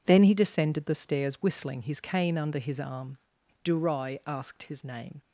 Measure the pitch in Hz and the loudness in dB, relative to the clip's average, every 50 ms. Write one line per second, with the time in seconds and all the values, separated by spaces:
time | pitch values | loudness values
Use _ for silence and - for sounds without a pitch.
0 | _ - 180 190 202 196 214 196 208 - - - 156 151 147 156 151 - 156 - | _ 8 8 10 10 8 8 6 2 0 2 0 0 0 0 -2 -2 -2 -4 -4
1 | - - 151 139 139 139 135 - - 196 - - - 135 135 127 104 131 143 - | -2 -4 -2 -2 -2 -2 -4 0 -2 -2 -2 -2 -8 -8 -8 -6 -6 -8 -8 -8
2 | - - - 185 180 170 165 160 151 151 147 139 113 147 139 139 143 135 131 127 | -6 -4 -2 0 0 0 0 -2 -2 -2 -4 -4 -4 -4 -6 -6 -8 -8 -8 -10
3 | 131 131 135 _ _ _ _ _ _ _ _ _ _ 175 170 160 160 170 151 135 | -10 -12 -16 _ _ _ _ _ _ _ _ _ _ 0 0 2 2 0 0 -2
4 | 131 131 135 - _ - 151 131 127 - - _ - - 151 135 - 135 123 117 | -4 -6 -8 -8 _ -6 -6 -6 -8 -10 -14 _ -14 -14 -12 -12 -10 -12 -12 -10
5 | 117 - - 143 _ _ | -12 -12 -16 -18 _ _